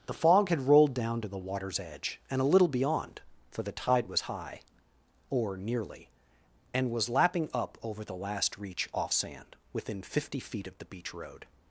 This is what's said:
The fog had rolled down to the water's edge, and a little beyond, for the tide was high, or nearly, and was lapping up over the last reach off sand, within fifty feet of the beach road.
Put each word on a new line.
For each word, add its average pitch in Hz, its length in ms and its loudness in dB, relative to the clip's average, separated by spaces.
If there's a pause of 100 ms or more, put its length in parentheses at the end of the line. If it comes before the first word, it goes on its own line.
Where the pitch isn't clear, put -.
The 123 60 -6
fog 185 360 6
had 139 180 0
rolled 147 260 8
down 117 280 0
to 110 60 -4
the 98 100 -6
water's 95 420 -4
edge, 82 400 -8 (100)
and 131 120 0
a 131 40 2
little 180 220 6
beyond, 131 540 0 (280)
for - 140 -6
the 98 80 -4
tide 123 360 2
was 92 140 -2
high, 90 400 -8 (680)
or 110 280 -2
nearly, 101 520 -6 (640)
and 127 180 0
was 117 180 -2
lapping 160 440 2
up 113 300 -2
over 107 200 -6
the 98 120 -8
last 98 420 -2
reach 98 360 -6
off 85 200 -2
sand, - 420 -6 (180)
within 107 280 -6
fifty - 380 -4
feet 101 280 -8
of 90 100 -14
the 87 80 -14
beach 90 280 -14
road. 73 320 -12 (240)